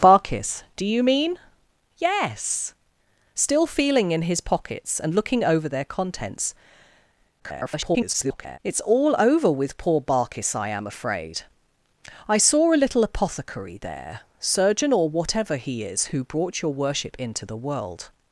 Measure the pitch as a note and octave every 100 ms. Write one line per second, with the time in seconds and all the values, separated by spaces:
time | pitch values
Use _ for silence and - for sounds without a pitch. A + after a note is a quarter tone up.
0 | F#3 G3 - G#2 G#2 - - - G3 A3+
1 | B3 C4+ D#4+ F4+ - _ _ _ _ _
2 | E4 G4+ G3+ G#2+ - - - _ _ _
3 | _ _ _ - - D4 E4 - C#4+ C4+
4 | F#3 E3 E3 F3 - F3 - - - -
5 | D#3 F#3 - B3 E3+ D#3+ D#3 C3+ C3+ -
6 | F#3 - G#2 - - - _ _ _ _
7 | _ _ _ _ - C#2 - D3+ - E3+
8 | F3 - C3+ - - B1+ G3 - - A#3+
9 | D4+ C4+ A3 D#4+ A#3+ C3+ C#3 - - D#3
10 | C3+ C3 A#2+ - - A#2 G#2 G#2 G#2 -
11 | A#2+ G2 D#2+ D#2+ - _ _ _ _ _
12 | - - - G#3+ - D4+ E4 D#4+ C4+ B3
13 | G#3+ - F#3+ - - - F#2+ F2+ F#2 C#2+
14 | C2 G2 _ _ - - F#3+ G#3 D4 A3+
15 | D#3+ D#3+ E3 A3 G#3+ C#3+ C3+ A#2+ G2+ F#2+
16 | - C#3+ B2+ D3+ F3+ - D#3+ C#3 C#3 C#3+
17 | D3+ - B2 G#2+ G2+ A2 C3+ C#3 G2+ E2+
18 | - _ _